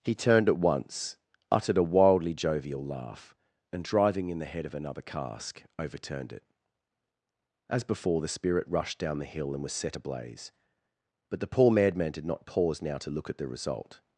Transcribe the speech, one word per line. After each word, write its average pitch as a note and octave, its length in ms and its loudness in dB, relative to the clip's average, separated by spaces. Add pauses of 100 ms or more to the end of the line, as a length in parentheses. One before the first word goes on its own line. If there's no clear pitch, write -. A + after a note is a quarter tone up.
He A2+ 120 0
turned A2+ 340 6
at D#2+ 80 4
once, E2+ 600 0 (340)
uttered G#2 260 2
a F2+ 60 6
wildly F2 500 6
jovial C#2+ 500 -2
laugh, B1+ 520 -10 (360)
and F2+ 120 -6
driving G2 460 2
in E2+ 100 -4
the D#2+ 60 -4
head D#2+ 200 -6
of D2 80 -10
another D2 280 -8
cask, - 640 -8 (140)
overturned C#2 560 -8
it. G1+ 100 -16 (1300)
As B2 140 -2
before, F2+ 360 0
the D#2 80 -2
spirit F2 400 -2
rushed D#2+ 300 -4
down D2+ 220 -4
the C#2+ 60 -6
hill C#2 280 -6
and C#2+ 100 -6
was C#2 100 -8
set D#2 240 -6
ablaze, B1 560 -10 (800)
but F#2+ 120 -4
the G2+ 60 -4
poor B2 240 6
madman F2+ 400 4
did D2+ 140 -10
not - 220 -4
pause E2 340 0
now D2+ 160 -4
to C#2+ 140 -8
look D2 180 -6
at - 80 -8
the C#2 100 -6
result. B1 540 -8 (160)